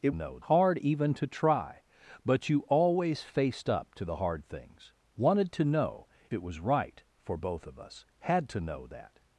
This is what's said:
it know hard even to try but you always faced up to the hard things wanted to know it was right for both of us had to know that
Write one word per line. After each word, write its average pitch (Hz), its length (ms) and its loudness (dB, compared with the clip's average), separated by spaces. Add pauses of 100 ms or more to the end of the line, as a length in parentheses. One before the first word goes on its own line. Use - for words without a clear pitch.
it 143 120 0
know 139 280 -8
hard 180 380 4
even 147 360 2
to 147 120 -4
try 139 540 0 (440)
but 127 240 2
you 147 180 4
always 175 560 2
faced - 460 -2
up 90 260 -2
to 98 100 -8
the 85 120 -4
hard 85 300 -4
things - 460 -16 (240)
wanted 185 360 2
to 160 120 0
know 147 420 0 (260)
it 95 80 -4
was 85 180 -8
right 104 420 -2 (160)
for 87 200 -4
both 85 300 -6
of 65 120 -16
us - 280 -18 (140)
had 170 300 0
to 104 100 -4
know 73 280 -6
that - 320 -18 (180)